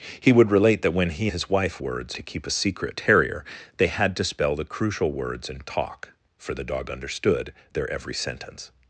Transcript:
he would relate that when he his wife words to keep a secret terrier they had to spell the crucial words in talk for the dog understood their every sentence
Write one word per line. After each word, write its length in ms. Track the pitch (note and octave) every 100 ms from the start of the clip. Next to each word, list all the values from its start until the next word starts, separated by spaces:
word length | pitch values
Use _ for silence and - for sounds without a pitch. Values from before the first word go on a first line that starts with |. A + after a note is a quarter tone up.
| - -
he 140 | C#3
would 180 | A#2 A2
relate 300 | G2+ A2 G#2+
that 120 | F2+
when 180 | F2 F2
he 180 | D#2 G#2+
his 200 | F2 -
wife 320 | F#2+ F#2 -
words 360 | C#2 B1 B1
to 80 | -
keep 240 | E2+ E2 D#2
a 40 |
secret 460 | - G2+ F#2 -
terrier 520 | - - G2+ C2+ D2+ - - - -
they 80 | F2+
had 300 | - G2 F#2
to 80 |
spell 320 | G2 - D2 D2
the 80 |
crucial 480 | D#2 - G#2+ G2+ E2+
words 360 | C#2+ B1+ B1+ -
in 120 | C#2
talk 540 | - - C2 - - _ _ _
for 180 | - -
the 80 |
dog 260 | C2+ C2+ C#2
understood 640 | C2 C2+ - - C2 - - _
their 140 | D2+ -
every 240 | C#2+ - -
sentence 560 | - B1 - - - _